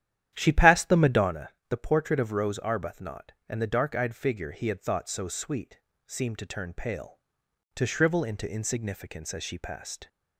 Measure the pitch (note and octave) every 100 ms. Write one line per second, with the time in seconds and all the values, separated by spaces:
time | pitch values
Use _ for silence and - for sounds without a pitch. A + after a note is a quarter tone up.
0 | _ _ _ - - D3+ E3+ E3+ - E3+
1 | D3 A#2 F#2+ D#2+ C2 _ _ A#2+ - D#3
2 | D3+ D3 A2+ G#2 G#2 G2 A2 A2 E2 -
3 | F2+ A#1+ - _ _ A2+ A2 A#2 D3 -
4 | A#2+ A2+ C#3 A2 D2+ - A2+ F#2+ - F#2+
5 | - - F#2 - - C#3 - - _ _
6 | _ - B2 G#2+ G2 - F2 - B2 F2+
7 | G#1+ _ _ _ _ _ _ - B2 -
8 | D#3+ F3 A#2+ G#2 - A2 G#2 A#2+ G#2+ F#2+
9 | - D#2 D#2+ F2 - F2 - D#2+ - -
10 | - _ _